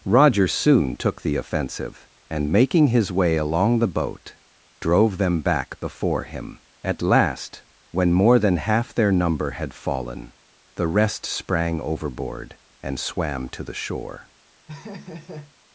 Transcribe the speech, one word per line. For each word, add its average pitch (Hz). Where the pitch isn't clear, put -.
Roger 104
soon 82
took -
the 71
offensive 65
and, 76
making 135
his 113
way 87
along 82
the 113
boat, 76
drove 92
them 87
back 73
before 80
him. 57
At 90
last, 90
when 87
more 104
than 95
half 110
their 107
number 82
had 71
fallen, 60
the 85
rest 104
sprang 85
overboard 64
and 69
swam 71
to -
the -
shore. -